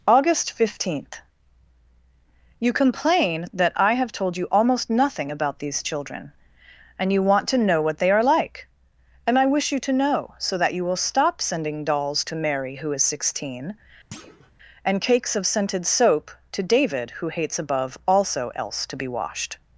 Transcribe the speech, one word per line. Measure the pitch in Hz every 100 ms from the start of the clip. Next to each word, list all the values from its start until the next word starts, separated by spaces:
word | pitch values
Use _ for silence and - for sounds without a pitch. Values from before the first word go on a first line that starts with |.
| -
August | 247 302 330 -
fifteenth | - 220 - 190 147 - - _ _ _ _ _ _ _ _ _ _ _ _ _ _
You | 240
complain | 233 269 - 302 349 196 160 175
that | 180 175
I | - 196
have | 240 247
told | - 185
you | 175 180
almost | 196 240 247 -
nothing | 226 269 - 143
about | 147 147 -
these | 147 135
children, | - 147 135 135 143 _ _ _ - - - -
and | 190
you | 196
want | 190 202 -
to | 262
know | 208 165
what | 156 151
they | 185
are | 208
like. | 247 311 - - - _ _ _ _ _ -
And | 254
I |
wish | 269 285 -
you | 269
to | -
know, | 262 277 247 - -
so | - 185
that | 175
you | 180
will | 175 185
stop | - 269 311 339
sending | - 170 151 151
dolls | 151 147 143 147
to | -
Mary | 165 156 139 131 135
who | 151
is | 139
sixteen, | - 147 - - 143 127 156 214 - - _ - - - _ _ - -
and | - 196
cakes | - 247 - 214
of | 185
scented | 220 202 185 175
soap | - 233 151 - - _
to | -
David | 180 240 262 135 120
who | - 170
hates | 170 156 -
above | 151 135 131 -
also | - 190 196 143 120 -
else | 107 - -
to | 135
be | 131
washed. | 120 80 - - - _